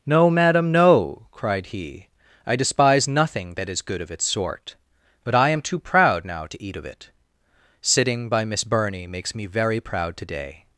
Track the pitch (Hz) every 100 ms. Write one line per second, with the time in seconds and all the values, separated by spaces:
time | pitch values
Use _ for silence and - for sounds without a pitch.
0 | - 156 170 170 170 170 170 165 180 143
1 | 76 - _ - 110 98 92 101 78 76
2 | - _ _ _ - 127 135 - 139 139
3 | 139 143 160 107 87 85 95 90 - 92
4 | 85 82 - 110 87 - - - _ _
5 | _ _ - 123 139 156 - 170 - 180
6 | 170 87 92 82 80 - 98 90 71 -
7 | - _ _ _ _ _ _ _ - -
8 | 123 120 117 113 110 104 110 113 104 92
9 | 87 90 - 113 101 104 113 113 - 95
10 | 85 82 87 76 71 78 _